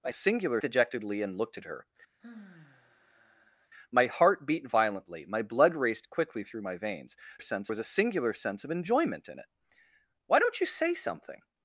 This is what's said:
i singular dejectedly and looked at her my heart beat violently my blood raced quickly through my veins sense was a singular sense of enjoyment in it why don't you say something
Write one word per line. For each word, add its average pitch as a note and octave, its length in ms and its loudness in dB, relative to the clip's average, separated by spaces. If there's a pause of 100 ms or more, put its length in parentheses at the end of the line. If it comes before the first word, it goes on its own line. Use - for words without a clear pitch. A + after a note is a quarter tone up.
i B2+ 80 -4
singular F3+ 500 0
dejectedly A#2 600 0
and F#2+ 140 -4
looked A2 200 -4
at F2 80 -14
her D#2+ 220 -12 (2000)
my B2 160 6
heart E3+ 380 4
beat C#3+ 240 -2
violently F#2+ 580 0
my A2 160 -4
blood C#3+ 340 4
raced A#2+ 320 -2
quickly C#3 340 -4
through A2 200 -12
my F#2 140 -6
veins F2 400 -8 (220)
sense G2+ 320 -6
was G#2+ 100 -4
a A2+ 40 -6
singular F3+ 500 0
sense G2+ 320 -6
of C#3 60 -10
enjoyment F3 580 -2
in C#2 100 -14
it - 60 -18 (840)
why - 120 4
don't A#4 220 0
you F4+ 60 0
say E4+ 280 0
something - 460 -6 (240)